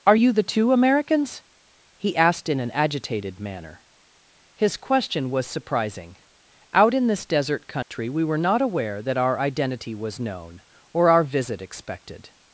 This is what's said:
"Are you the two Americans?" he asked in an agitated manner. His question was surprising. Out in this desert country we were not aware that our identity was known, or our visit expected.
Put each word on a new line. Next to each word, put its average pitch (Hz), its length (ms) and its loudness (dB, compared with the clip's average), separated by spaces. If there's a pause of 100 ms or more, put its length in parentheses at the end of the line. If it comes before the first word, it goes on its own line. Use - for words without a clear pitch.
"Are 208 80 8
you 233 180 6
the 208 100 2
two 220 300 2
Americans?" 277 680 2 (520)
he 190 220 -4
asked 165 320 2
in 143 100 0
an 120 120 -4
agitated 123 680 -4
manner. 90 460 -12 (720)
His 208 220 0
question 190 500 -2
was 131 180 -2
surprising. 107 720 -6 (560)
Out 214 220 6
in 262 120 2
this 214 200 -2
desert 147 400 0
country 123 420 -6
we 156 160 -2
were 156 160 0
not 196 220 2
aware 120 400 -2
that 127 160 -2
our 127 200 2
identity 131 560 -4
was 107 240 -8
known, 90 440 -8 (320)
or 170 160 6
our 165 140 6
visit 127 360 -4
expected. - 720 -14 (240)